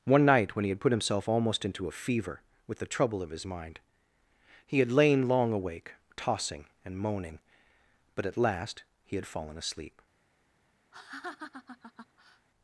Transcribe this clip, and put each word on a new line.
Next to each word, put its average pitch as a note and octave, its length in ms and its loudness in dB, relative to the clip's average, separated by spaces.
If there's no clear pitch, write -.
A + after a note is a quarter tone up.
One C#3+ 200 8
night, B2+ 300 6
when G2+ 100 0
he G2 40 0
had F#2+ 100 -2
put C3 120 2
himself G#2+ 380 0
almost A2+ 340 2
into F#2+ 240 -4
a D#2 40 -4
fever F#2+ 500 -4
with - 140 -8
the G#2 80 -6
trouble A2 340 0
of E2+ 80 -8
his E2 160 -12
mind, E2+ 360 -10
he D3 120 0
had B2 120 4
lain C3+ 380 6
long B2 240 4
awake, F#2 400 -4
tossing D#2+ 480 -4
and F#2 120 -8
moaning, F#2+ 420 -4
but G2 100 -4
at F#2 120 -4
last G#2 460 -2
he - 120 -8
had F#2 100 -4
fallen D#2 320 -10
asleep. - 420 -10